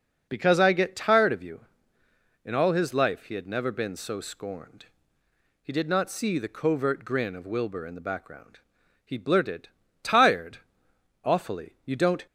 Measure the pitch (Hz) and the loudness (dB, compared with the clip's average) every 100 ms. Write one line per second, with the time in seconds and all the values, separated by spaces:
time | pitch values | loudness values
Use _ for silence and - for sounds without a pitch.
0 | _ _ _ 123 185 175 190 180 185 - | _ _ _ 0 4 6 6 4 0 -2
1 | - 220 214 101 87 80 _ _ _ _ | 4 6 6 0 -6 -14 _ _ _ _
2 | _ _ _ _ - 123 175 175 156 131 | _ _ _ _ -6 0 2 2 0 2
3 | 127 85 - 104 90 117 123 117 107 90 | 2 0 -8 -8 -6 -4 -4 -4 -6 -6
4 | - 104 - - 101 92 - - - _ | -8 -8 -8 -12 -10 -10 -14 -20 -20 _
5 | _ _ _ _ _ _ - 139 156 185 | _ _ _ _ _ _ -6 -4 0 0
6 | - - 220 160 107 - 156 151 139 139 | 0 -4 -2 -2 -4 -2 0 2 0 -2
7 | 113 131 110 92 92 117 113 92 82 87 | -2 -2 -2 -8 -6 -4 -4 -6 -10 -8
8 | 90 95 - 71 52 - _ _ _ _ | -6 -6 -8 -20 -20 -20 _ _ _ _
9 | _ 127 98 185 120 85 - _ _ _ | _ -8 0 0 0 -8 -14 _ _ _
10 | - 226 254 92 85 - _ _ _ _ | 2 6 6 4 -6 -18 _ _ _ _
11 | _ _ - 170 - 90 78 _ - 131 | _ _ 0 0 0 -8 -10 _ -8 0
12 | 180 175 - | 0 0 -6